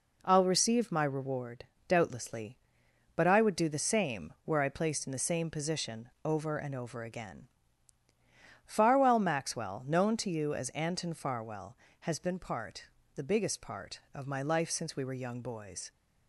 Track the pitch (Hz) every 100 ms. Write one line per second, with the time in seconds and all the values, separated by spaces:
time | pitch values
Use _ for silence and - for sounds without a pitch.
0 | _ _ - 185 185 175 - 240 220 160
1 | 147 135 135 131 120 120 - _ _ 175
2 | 165 120 - 117 107 - _ _ _ _
3 | _ - 165 208 220 170 165 147 - 220
4 | 170 104 78 - - 156 139 - 160 143
5 | - 135 - 170 165 156 147 156 - 113
6 | 120 _ 156 156 156 151 143 135 123 120
7 | 117 117 107 71 - _ _ _ _ _
8 | _ _ _ _ - - - - 220 269
9 | 262 233 185 143 - - 101 101 131 165
10 | 208 226 202 160 147 147 - - 160 180
11 | 175 160 143 120 113 104 92 - - _
12 | - 151 180 185 - 139 98 - - _
13 | _ - 139 214 175 - - 101 - -
14 | _ - 135 135 139 165 165 - 165 -
15 | 131 131 127 120 123 113 101 87 - _
16 | _ _